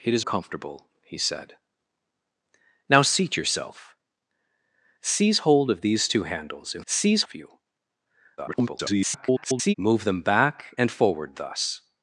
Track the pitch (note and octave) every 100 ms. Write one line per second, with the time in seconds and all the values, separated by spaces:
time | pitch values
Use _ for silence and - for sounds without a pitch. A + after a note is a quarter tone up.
0 | - A#2 - G2 - D2+ D2 C#2+ _ _
1 | _ E2 - D#2+ - - _ _ _ _
2 | _ _ _ _ _ _ _ _ _ C#3
3 | C#3 - F#3 - D2 - B1+ - - _
4 | _ _ _ _ _ _ _ _ _ _
5 | - - G#3 G#3+ D#3 D3 C3+ F#2 G#2+ A2
6 | - A2 E2+ E2 D2+ D2 - F2 - -
7 | G3+ G#3+ - - - _ _ _ _ _
8 | _ _ _ - C#2+ - A#2+ - - G2+
9 | G2 - - B2+ - B2+ G3+ G3+ G2 A2+
10 | G2+ F#2 F2+ G#2 C#3+ - - - A#2+ -
11 | G#2+ D#2 D2 - C#2+ - - - _ _